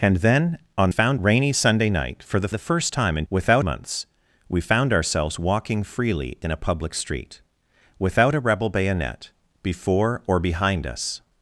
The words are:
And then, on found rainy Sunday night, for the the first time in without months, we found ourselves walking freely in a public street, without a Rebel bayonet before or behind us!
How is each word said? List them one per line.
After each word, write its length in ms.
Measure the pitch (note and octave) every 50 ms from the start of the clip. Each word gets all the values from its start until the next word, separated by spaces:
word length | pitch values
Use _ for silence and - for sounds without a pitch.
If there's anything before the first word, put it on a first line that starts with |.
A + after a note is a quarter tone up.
| -
And 140 | G2+ F#2+
then, 400 | F2 F#2 A2+ B2 C#3+ E3 F3 E3+ - _ _ _ -
on 100 | G2
found 320 | F#2 - - A2 B2 C#3
rainy 360 | B2 F2+ G#2 G#2+ B2 C#3 C#3+ C3
Sunday 360 | - - A#2+ G#2+ A2 A2+ G#2+
night, 320 | G2+ E2 C2 B1 - _
for 180 | - - - G2+
the 100 | F#2 F#2+
the 100 | A2 G#2+
first 340 | - - E3+ E3+ - -
time 240 | - - A#2+ F#2 D#2
in 80 | D#2 D#2 -
without 340 | F#2+ F#2+ - - A#2 C3+
months, 480 | A#2+ E2+ B1+ - - - - - - _ _ _ _ _ _ _ _
we 120 | _ - E2+
found 320 | - - A2 A#2 C3+ C3+
ourselves 460 | A2+ E2+ D#2+ - - F2+ D#2 D#2 -
walking 460 | - E2+ F2+ G2 A2 - - A2+ G#2 G2+
freely 540 | - - - B2 A#2 G2 D2+ C2+ B1 B1 _
in 80 | - E2
a 60 | D#2
public 400 | - - G2 F2+ D#2 D#2+ D#2+ -
street, 460 | - - - D#2+ B1+ - _ - - _ _ _ _ _ _ _ _ _ _ _ _
without 340 | F#2+ F#2 - A2+ A#2 C3+ D3
a 60 | D3+
Rebel 280 | B2 A#2+ G#2+ F#2+ A2+ G#2+
bayonet 600 | E2+ G2 F#2+ G2 G2 F2 D2 A#1+ A1+ _ - - _ _ _ _ _ _
before 600 | - G2 E2+ - - G2+ F#2 F#2+ G#2+ A2+ A#2+ - _
or 140 | - F#2+ F2+
behind 480 | E2+ F2+ E2 D#2+ G2 G2 G2 E2 C#2
us! 340 | C2+ A1+ - - - - - _ _ _ _